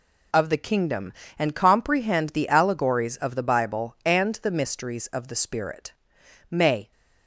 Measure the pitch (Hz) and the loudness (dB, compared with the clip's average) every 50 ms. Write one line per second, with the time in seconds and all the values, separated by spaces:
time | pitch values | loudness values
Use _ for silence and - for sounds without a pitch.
0 | _ _ _ _ _ _ - 160 156 160 160 147 - - 220 202 180 156 127 101 | _ _ _ _ _ _ 2 2 2 2 -2 -4 -2 -2 -2 0 0 -2 -2 -4
1 | 98 90 - - - - - - 156 151 151 - 196 185 196 233 233 - 294 277 | -6 -10 -14 -16 -20 -20 -6 -4 -4 -4 -2 4 6 6 6 6 2 -2 -2 -2
2 | 233 214 190 165 156 151 - 156 147 - 147 156 175 196 190 143 143 131 123 120 | 0 0 0 0 0 -2 -2 -4 0 4 4 4 4 4 0 0 0 0 2 0
3 | 117 117 120 - - 131 123 131 123 127 123 120 117 107 107 110 117 120 - _ | 0 -2 -4 -6 -6 -4 -4 -4 0 2 2 2 2 0 -4 -6 -6 -8 -10 _
4 | _ 165 175 185 190 214 220 - - 214 180 160 135 - - - - 123 120 120 | _ 2 2 2 2 0 -4 -4 -4 -2 -2 -2 -2 -4 -6 -8 -8 -8 -6 -8
5 | - - - 131 120 131 123 - - - - 117 101 87 - - _ - _ _ | -8 -6 -8 -8 -8 -6 -6 -6 -4 -4 -4 -6 -6 -6 -8 -12 _ -20 _ _
6 | _ _ _ _ _ - - - _ _ 170 175 175 151 127 104 - _ _ _ | _ _ _ _ _ -20 -20 -20 _ _ 0 2 4 4 2 0 -6 _ _ _
7 | _ _ _ _ _ | _ _ _ _ _